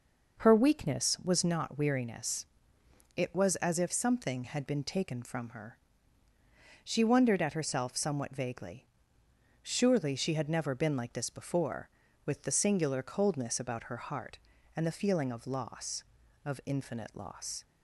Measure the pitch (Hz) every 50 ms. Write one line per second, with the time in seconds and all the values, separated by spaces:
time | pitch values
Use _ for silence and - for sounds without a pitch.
0 | _ _ _ _ _ _ _ - - 226 226 214 240 294 294 - - - - -
1 | - - - - - 175 180 160 - 175 170 160 143 - 135 135 147 147 139 131
2 | 123 117 110 107 - - - - - _ _ _ _ _ _ _ _ _ - _
3 | _ _ _ - 180 - - 175 196 196 170 - - 175 170 170 180 165 - -
4 | - 240 247 247 - - 127 127 123 - - 151 135 - 147 147 135 - - 190
5 | 185 - 127 120 120 - - 123 120 113 117 117 104 113 - _ _ _ _ _
6 | _ _ _ _ _ _ _ _ _ _ _ _ - - - - _ - - 226
7 | 226 220 247 254 254 233 202 175 175 147 - 160 147 - - 135 123 127 - -
8 | - 151 147 143 131 - 131 135 131 123 120 - - 87 95 127 _ _ _ _
9 | _ _ _ _ _ _ _ _ _ _ _ _ _ - - - 240 247 254 214
10 | 156 143 139 127 - - 160 156 151 147 165 165 147 151 131 123 165 156 147 127
11 | 120 117 _ 123 117 - _ 110 - - - 175 165 123 82 65 - _ _ _
12 | _ _ _ _ _ - 143 - - 139 - - - 208 208 185 160 139 135 131
13 | 131 - - - 202 208 175 139 120 117 - - 131 127 117 113 - - 123 117
14 | - - 151 127 95 - - - _ _ _ _ _ _ _ 165 160 165 156 -
15 | - 202 190 165 139 127 120 117 - 127 131 135 117 - - - - - - -
16 | - _ _ _ - - _ _ _ 147 139 - _ - 139 139 - - 120 117
17 | 104 - - - 98 - - - - - - - - _ _ _